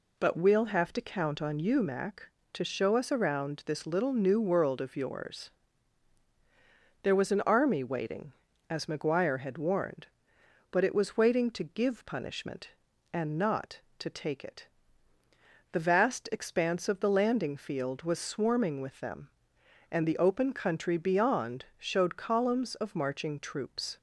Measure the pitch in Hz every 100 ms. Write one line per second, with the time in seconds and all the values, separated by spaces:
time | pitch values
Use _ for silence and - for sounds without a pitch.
0 | _ _ 175 - 185 208 220 202 170 -
1 | - 202 156 147 151 151 180 277 180 127
2 | 160 - - _ _ - 180 - 190 233
3 | 254 269 175 143 139 147 - 151 160 175
4 | 262 254 185 214 208 175 147 127 131 147
5 | 131 - - - - _ _ _ _ _
6 | _ _ _ _ _ _ _ _ _ _
7 | 196 196 196 202 - 226 294 165 123 127
8 | 117 - 147 _ _ _ _ 165 - 151
9 | 156 165 175 131 139 120 156 190 - -
10 | - _ _ _ _ _ _ 185 185 208
11 | 196 - 226 247 240 - 165 - 247 226
12 | - 131 - - - - - _ _ _
13 | _ 170 151 151 214 160 - - _ _
14 | 165 - 160 139 - - - _ _ _
15 | _ _ _ _ _ - _ 175 165 175
16 | 240 - - 220 - - 165 175 - 196
17 | 208 190 214 240 156 143 - 139 127 131
18 | 165 170 - - 220 247 190 139 135 -
19 | 120 73 143 _ _ _ _ - _ 165
20 | 160 - 180 196 269 - 196 165 - 170
21 | 190 190 240 196 117 127 - _ - 196
22 | 180 - - 226 247 247 247 - 214 175
23 | 139 139 160 147 - 147 123 - - -